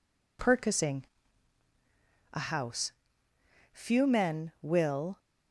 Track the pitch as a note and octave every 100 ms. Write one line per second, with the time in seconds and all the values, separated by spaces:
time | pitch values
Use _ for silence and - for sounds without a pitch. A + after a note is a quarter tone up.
0 | _ _ _ - - B3+ A3 - D3+ C3+
1 | - _ _ _ _ _ _ _ _ _
2 | _ _ _ - C3+ D#3 A#2+ - - _
3 | _ _ _ _ _ _ _ - - A#3+
4 | C#4 A#3 D#3+ D#3 D#3+ _ D3+ F3 D#3 C#3
5 | E3 G3 _ _ _